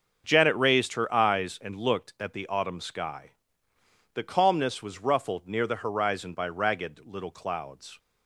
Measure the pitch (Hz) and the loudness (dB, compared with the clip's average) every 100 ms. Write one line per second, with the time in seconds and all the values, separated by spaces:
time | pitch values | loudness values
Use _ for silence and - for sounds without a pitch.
0 | _ _ - 156 156 107 135 131 120 - | _ _ 4 6 6 6 4 4 2 -4
1 | 117 120 110 98 92 - 101 98 123 101 | 0 4 4 2 -2 -8 -12 -4 0 0
2 | - _ 101 98 95 98 92 90 - - | -2 _ -10 -8 -4 -2 -2 -6 -10 -8
3 | 82 69 69 _ _ _ _ _ _ _ | -8 -8 -18 _ _ _ _ _ _ _
4 | _ - - - 190 175 131 - 104 90 | _ -10 -2 4 4 4 -2 -4 -10 -4
5 | 117 139 - 90 87 110 117 110 110 104 | 0 0 0 -6 -4 -2 -2 -2 -2 0
6 | 104 95 90 87 90 85 104 98 85 76 | 0 -2 -6 -6 -6 0 0 0 -6 -10
7 | - 98 92 - 95 85 71 67 - - | -14 -10 -10 -8 -6 -6 -8 -16 -20 -20
8 | _ _ | _ _